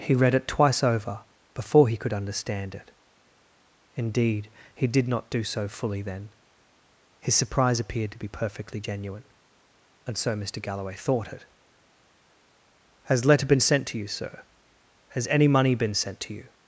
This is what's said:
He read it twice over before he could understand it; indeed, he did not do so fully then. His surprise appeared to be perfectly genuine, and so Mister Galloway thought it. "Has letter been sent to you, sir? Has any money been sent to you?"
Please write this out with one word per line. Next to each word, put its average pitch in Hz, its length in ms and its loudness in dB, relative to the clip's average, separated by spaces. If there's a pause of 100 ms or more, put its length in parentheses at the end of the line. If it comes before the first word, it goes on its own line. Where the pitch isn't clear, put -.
He 139 140 2
read 127 180 4
it 131 140 0
twice 143 360 2
over 110 360 0 (340)
before 143 340 6
he 113 80 0
could 110 180 -6
understand 101 600 -6
it; - 180 -18 (1000)
indeed, 113 560 -2 (240)
he - 140 -2
did 120 200 2
not 120 220 -4
do 117 140 -2
so 107 240 -4
fully 101 340 -6
then. 101 320 -10 (880)
His - 160 -2
surprise 123 440 0
appeared 110 340 -6
to - 40 -18
be 107 100 -10
perfectly 107 540 -8
genuine, 101 460 -10 (840)
and 117 100 -6
so 110 200 -2
Mister 104 240 -8
Galloway 98 340 -8
thought 120 380 -2
it. - 140 -18 (1600)
"Has 123 180 2
letter 143 200 6
been 139 140 6
sent 131 300 2
to 120 100 -6
you, 101 80 -6
sir? - 380 -10 (640)
Has 120 180 -4
any 147 220 6
money 131 260 6
been 113 200 -2
sent - 260 -6
to - 120 -10
you?" 110 160 -14 (180)